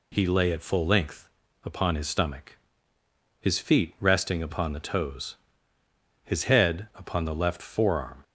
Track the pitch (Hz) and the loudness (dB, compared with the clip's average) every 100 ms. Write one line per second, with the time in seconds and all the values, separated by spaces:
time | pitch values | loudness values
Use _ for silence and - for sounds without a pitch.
0 | _ - 90 92 90 80 - 92 82 104 | _ 0 2 2 2 0 -2 0 2 2
1 | 78 - - _ _ _ - - 92 78 | 0 -10 -20 _ _ _ -12 -2 0 0
2 | 73 - 82 69 - - _ _ _ _ | -2 -2 -2 -4 -18 -20 _ _ _ _
3 | _ _ _ _ 98 - - 151 82 - | _ _ _ _ -2 -2 2 2 2 0
4 | 98 95 - 87 80 - 80 73 - 95 | 2 2 0 -4 -4 -4 -4 -4 -4 -2
5 | 76 67 - - _ _ _ _ _ _ | -4 -8 -14 -16 _ _ _ _ _ _
6 | _ _ - 131 - 131 87 82 - - | _ _ -4 -4 4 4 4 0 -8 -16
7 | - 90 80 80 87 - - - 107 80 | -6 -4 -2 0 -2 -2 -8 0 2 0
8 | 65 - _ | -4 -14 _